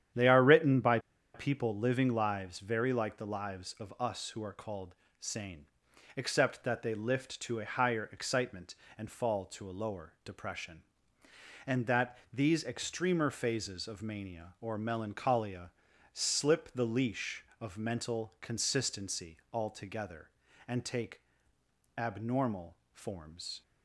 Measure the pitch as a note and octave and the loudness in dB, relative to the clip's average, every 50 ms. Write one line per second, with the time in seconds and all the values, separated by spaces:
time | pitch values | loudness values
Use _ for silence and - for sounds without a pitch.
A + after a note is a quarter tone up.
0 | _ _ _ A#2+ B2 B2+ B2+ C3 B2+ C3 D#3 D#3+ D#3+ C#3+ C3+ B2+ G#2+ A#2 A#2 A2+ | _ _ _ 6 8 10 10 10 12 12 10 10 10 6 4 6 6 4 4 4
1 | - _ _ _ _ _ - - - C#3+ C3+ - B2 A2+ G#2 G2+ A2+ B2+ B2 B2 | 0 _ _ _ _ _ -16 -6 -2 -2 -2 0 0 -2 -2 0 0 2 2 2
2 | C3+ B2+ A#2 A2+ G#2+ G#2 G2+ G2 F#2+ F2+ F2+ - G2 G2 A#2 A2+ A#2+ C3 B2+ A#2+ | 2 2 2 2 0 0 0 -4 -6 -8 -12 -12 -4 -2 0 2 2 2 2 2
3 | A2 G#2+ G#2+ - A2 G2+ G#2 G2 G2+ G2+ F#2+ F#2 F#2 - - - A2+ F#2 G2 - | 0 -2 -4 -6 -6 -4 -4 -4 -4 -6 -8 -8 -10 -12 -12 -12 -12 -12 -6 -4
4 | B2 A#2 F#2+ - - - - A2+ G#2+ G2+ F#2 - - A2+ G#2 G2 F#2 F2+ - _ | -4 -4 -2 -6 -10 -8 -8 -8 -8 -8 -8 -10 -10 -8 -8 -8 -8 -12 -16 _
5 | _ _ _ _ - - - A2+ G2+ F#2+ E2+ D2 D2 _ _ _ _ _ _ - | _ _ _ _ -10 -8 -6 -6 -6 -8 -10 -14 -18 _ _ _ _ _ _ -20
6 | - - - C3+ A#2+ - - D#3 C3+ B2 - - - B2+ A#2 - - A#2 A2 G#2 | -20 -10 -8 -6 -6 0 4 4 4 2 2 -4 -2 -2 -2 -2 -2 -4 -4 -2
7 | A2 A#2+ C3 C3 - - - - - - A#2+ A2 F2 - - - B2+ B2 A#2 A2 | 0 0 0 -2 -2 -10 -12 -12 -6 -6 -6 -6 -4 -6 0 2 2 2 2 -2
8 | G#2+ - - - - - - B2+ B2+ - - F2+ F2 - - _ - - - - | -4 -8 -10 -10 -4 0 0 0 0 -2 -8 -14 -14 -16 -18 _ -20 -20 -12 -12
9 | A2 G#2 - - B2 A#2 G#2+ G2 F#2 - - - G#2 F#2+ F2+ F#2+ A2 A2 G2+ F2 | -12 -12 -6 -2 0 0 0 0 -2 -8 -12 -14 -12 -12 -8 -6 -4 -4 -4 -6
10 | D#2+ D#2 _ _ _ - F#2+ - - G2+ F2 - - - E2 E2+ _ _ _ _ | -12 -16 _ _ _ -14 -14 -8 -8 -8 -8 -8 -10 -12 -14 -20 _ _ _ _
11 | _ _ _ _ - - - - - - - - - C#3 C3 B2+ A#2+ A#2 B2 A#2+ | _ _ _ _ -20 -20 -20 -20 -20 -20 -20 -12 -4 -2 0 0 2 4 4 4
12 | B2 A#2+ - - - _ - A2+ C#3+ D3+ E3 D#3 - - - - - - - - | 4 2 -2 -18 -20 _ 0 2 4 4 4 4 2 -4 -6 -6 -6 -6 -4 0
13 | E3+ F#3 F3+ E3 D3+ C3+ - - - A#2+ A2+ A2+ G2+ G2+ F#2+ F2 - A2+ A2 F#2 | 2 2 4 4 4 2 0 0 0 0 0 0 -4 -6 -8 -8 -10 -10 -8 -8
14 | A2 A2 G#2+ G2+ G2 F#2 F2 E2 E2 F2 F2 _ A#2 A2+ A2 G#2 G#2+ A#2 A#2 A#2 | -6 -6 -6 -6 -8 -8 -10 -12 -14 -18 -16 _ -6 -6 -4 -2 -2 -2 -2 -2
15 | A2 G#2 G2 - - C3+ B2+ A#2 G#2+ G2+ F#2 F2 F2 F2 _ _ _ _ _ _ | -2 -4 -6 -2 2 4 4 4 2 -2 -8 -10 -12 -16 _ _ _ _ _ _
16 | _ _ _ - - - - - - C#3+ D#3+ D#3+ - - - B2 B2 A2+ A2+ B2+ | _ _ _ -4 -2 0 0 2 4 4 4 4 2 -8 -2 0 0 2 4 2
17 | C3+ A#2 G2 - - - - - - _ - _ A2+ G#2+ F2+ A2 A2 A#2 A#2 A#2 | 2 2 -2 -4 -6 -8 -8 -10 -14 _ -14 _ -10 -10 -8 -6 -4 -4 -2 -4
18 | - - A#2 A2+ A2 G#2+ _ _ - - A#2+ G#2+ - - - C#3 A#2+ - - G#2+ | -4 -4 -4 -4 -4 -8 _ _ -10 -8 -4 -2 -2 0 0 0 0 -2 -4 -6
19 | G2 F#2+ - - F#2 E2 D#2+ - _ _ - A#2 A2 G#2 - - - G2 G#2 A2+ | -8 -6 -6 -8 -8 -12 -16 -20 _ _ -4 -4 -4 -4 -6 -8 -12 -8 -6 -8
20 | G#2 F#2 E2+ D#2 E2+ _ _ _ _ _ - - - - B2 B2 A#2+ - - A#2+ | -8 -8 -10 -16 -18 _ _ _ _ _ -20 -20 -8 -4 -4 -4 -4 -2 -4 -4
21 | A2+ - - - _ _ _ _ _ _ _ _ _ _ _ _ _ _ _ - | -4 -6 -10 -20 _ _ _ _ _ _ _ _ _ _ _ _ _ _ _ -4
22 | A#2 A#2 G2 G2 A2 A#2 B2 C3 C3+ A#2+ G#2 F#2 E2+ E2+ F2 _ _ _ _ - | -4 -4 -4 -4 -4 -2 0 0 0 0 -2 -4 -10 -14 -18 _ _ _ _ -10
23 | - A2+ G2 E2+ D#2 D#2 D#2+ F2+ - - - - _ _ _ _ | -8 -8 -8 -8 -12 -14 -14 -14 -12 -12 -12 -14 _ _ _ _